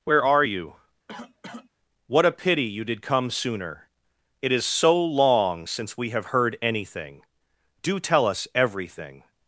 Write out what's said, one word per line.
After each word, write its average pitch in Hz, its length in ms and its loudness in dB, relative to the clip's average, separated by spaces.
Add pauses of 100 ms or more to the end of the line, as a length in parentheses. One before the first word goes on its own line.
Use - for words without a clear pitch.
Where 151 220 2
are 143 180 4
you? 95 340 -4 (1300)
What 156 180 4
a 170 60 6
pity 165 320 0
you 110 220 -4
did 110 180 -6
come 127 260 0
sooner! 98 600 -6 (520)
It 131 100 -2
is 123 140 0
so 170 340 4
long 123 720 2
since - 300 -10
we 120 140 -6
have 113 160 -4
heard 120 360 0
anything; 92 600 -6 (600)
do 190 160 -2
tell 151 280 2
us 95 280 -4
everything! 90 680 -4 (220)